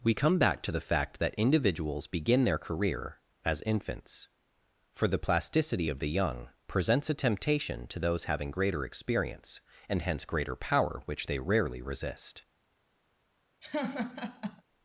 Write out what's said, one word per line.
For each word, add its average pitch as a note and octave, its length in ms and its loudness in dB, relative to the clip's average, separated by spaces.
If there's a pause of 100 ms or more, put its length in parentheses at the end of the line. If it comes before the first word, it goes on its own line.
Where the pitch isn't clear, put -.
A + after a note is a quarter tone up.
We A#2 120 6
come E3+ 240 4
back F#2+ 240 4
to - 80 -4
the D#2+ 100 0
fact - 380 0
that - 160 0
individuals F2+ 720 2
begin A#2 360 2
their F2 140 4
career D#2 640 -2 (260)
as D#2+ 160 0
infants. - 680 -2 (640)
For G#2 160 0
the F2+ 80 2
plasticity F2 720 2
of C#2+ 100 -4
the D2+ 120 -2
young D2+ 400 -2 (180)
presents A2+ 420 2
a D3 60 0
temptation A2 720 -2
to - 100 -8
those E2+ 280 2
having D2 260 -2
greater F2+ 320 0
experience - 760 -2 (280)
and F#2 140 2
hence D#2 220 0
greater C#2 300 -2
power D#2 520 0
which - 200 -4
they C#2+ 140 -2
rarely D2 420 0
resist. - 600 -6 (2500)